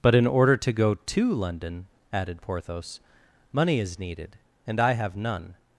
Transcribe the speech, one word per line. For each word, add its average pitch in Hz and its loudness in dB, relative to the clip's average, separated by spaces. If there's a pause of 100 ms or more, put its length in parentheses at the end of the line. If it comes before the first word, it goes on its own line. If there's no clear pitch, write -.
"But 120 6
in 120 6
order 131 4
to - -4
go 107 2
to 233 -2
London," 87 -6 (280)
added 90 -6
Porthos, 85 -8 (520)
"money 151 2
is 92 -4
needed, 85 -10 (300)
and 110 -4
I 123 4
have 107 -4
none." 95 -6 (240)